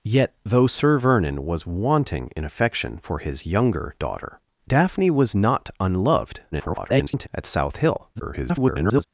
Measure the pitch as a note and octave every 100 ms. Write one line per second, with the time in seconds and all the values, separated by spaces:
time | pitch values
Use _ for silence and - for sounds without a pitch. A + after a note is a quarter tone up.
0 | G#2+ B2+ B2+ _ G2+ B2 B2+ - D3 D3
1 | B2 B2 D2+ C#2 C#2+ E2+ F2 F2 A#2 D3+
2 | C#3 D2 B1 - D#2 - A#2 - A#1 A1+
3 | - D2+ D#2 C#2 - G2 B2 E2 - -
4 | C2 G1+ - - _ _ - C3+ F3+ -
5 | F#3 C#3+ C3 G2+ G#2+ C3+ - - F#2+ F#2
6 | A2+ D#3+ - - _ D2+ - - - -
7 | C#2 - - - - - C#2+ - D3+ -
8 | _ - - - B2+ E3+ B2+ - F2 C3
9 | -